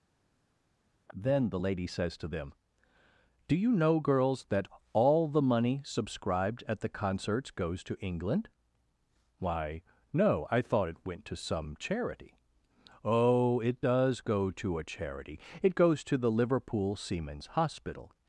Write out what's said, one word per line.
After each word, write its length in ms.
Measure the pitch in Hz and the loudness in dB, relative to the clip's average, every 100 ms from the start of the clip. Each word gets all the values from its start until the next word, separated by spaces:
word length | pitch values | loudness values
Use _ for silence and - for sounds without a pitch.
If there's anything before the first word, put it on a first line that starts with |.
| _ _ _ _ _ _ _ _ _ _ _ | _ _ _ _ _ _ _ _ _ _ _
Then 360 | - 120 139 117 | -4 0 2 2
the 100 | 92 | 0
lady 300 | 95 92 90 | 0 -2 -4
says 300 | - 87 - | -2 -4 -4
to 100 | 85 | -8
them, 260 | 78 71 - _ _ _ _ _ _ _ _ - | -6 -8 -16 _ _ _ _ _ _ _ _ -2
"Do 80 | 156 | 2
you 160 | 226 | 4
know, 260 | 214 156 160 | 4 4 4
girls, 460 | 143 135 131 131 | 4 4 2 0
that 240 | - 101 95 - _ | -2 -2 -2 -14 _
all 340 | 107 131 156 160 | 4 4 4 4
the 160 | 143 | 2
money 380 | 131 117 120 139 | 4 4 2 0
subscribed 800 | - - 107 - 101 90 95 123 - | -4 -6 -4 -6 -2 0 0 -4 -6
at 120 | 110 | -4
the 80 | 107 | -6
concerts 600 | - 101 98 - 110 - | -4 -2 -2 -2 -4 -4
goes 320 | - 85 92 | -4 -4 -4
to 160 | - 107 | -8 -8
England?" 500 | 98 85 90 170 226 _ _ _ _ _ _ _ _ _ | -6 -4 -2 -2 -4 _ _ _ _ _ _ _ _ _
"Why, 420 | 90 82 76 80 _ _ _ | -4 -2 -4 -8 _ _ _
no; 340 | 147 208 92 - | 2 2 2 0
I 120 | 117 | -2
thought 280 | - 113 85 | 0 0 0
it 160 | 82 | -4
went 200 | - 85 | -10 -10
to 120 | - 92 | -10 -10
some 380 | - 85 76 82 | -4 -4 -4 -10
charity." 600 | - 220 220 78 - _ _ _ _ _ - - | -6 -4 -4 -8 -16 _ _ _ _ _ -20 -8
"Oh, 560 | 107 117 120 123 123 120 | 0 2 4 4 4 2
it 240 | 117 123 | 0 0
does 400 | 131 127 131 123 | 2 2 2 0
go 300 | - 104 98 | 0 0 0
to 260 | - 98 82 | -2 -2 -2
a 80 | |
charity. 560 | 78 - 78 69 - 76 - - | -6 -8 -8 -8 -12 -14 -16 0
It 120 | 196 | 0
goes 300 | 180 175 151 | 4 4 4
to 140 | - 139 | 0 2
the 120 | 120 | 2
Liverpool 680 | 110 120 127 - 110 98 104 | 2 2 0 0 -2 0 -2
Seamen's 500 | - 87 73 73 - | -4 -4 -4 -10 -4
Hospital." 680 | - 160 - - 73 - _ | -2 -2 -4 -12 -12 -16 _